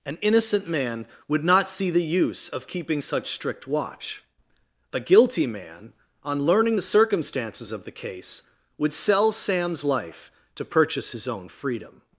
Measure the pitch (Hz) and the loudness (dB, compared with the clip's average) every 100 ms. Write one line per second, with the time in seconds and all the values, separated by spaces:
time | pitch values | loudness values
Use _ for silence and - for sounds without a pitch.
0 | - 156 208 226 220 202 175 160 127 117 | -10 -4 2 4 4 0 -2 -2 -2 -6
1 | 110 - - 147 165 185 185 - 190 170 | -10 -18 -4 -2 4 4 4 0 2 0
2 | 160 180 139 95 - 135 - 180 160 147 | 0 0 0 0 -6 -6 -8 -8 -4 -2
3 | - 139 - - 139 - - 147 - - | -2 -2 -2 -2 -4 -6 -4 -4 -4 -8
4 | - - _ _ _ _ _ _ _ 135 | -10 -10 _ _ _ _ _ _ _ -8
5 | 113 190 247 180 131 107 85 85 107 _ | 6 6 6 2 -2 -4 -12 -16 -20 _
6 | _ _ 147 143 143 202 226 220 - 208 | _ _ -6 0 2 4 2 2 4 4
7 | 220 196 - 135 113 - 107 110 104 - | 4 0 -2 -4 -4 -6 -6 -8 -10 -12
8 | 110 92 - - _ _ _ - 151 - | -12 -8 -8 -8 _ _ _ -4 0 4
9 | 208 202 220 208 - 180 175 165 143 131 | 4 4 4 4 2 2 -2 -2 0 -2
10 | 85 - - _ _ - - 160 156 - | -4 -14 -20 _ _ -14 -2 2 2 0
11 | - 113 123 107 90 - 139 117 85 64 | -4 -4 -6 -6 -10 -8 -6 -6 -10 -20
12 | _ | _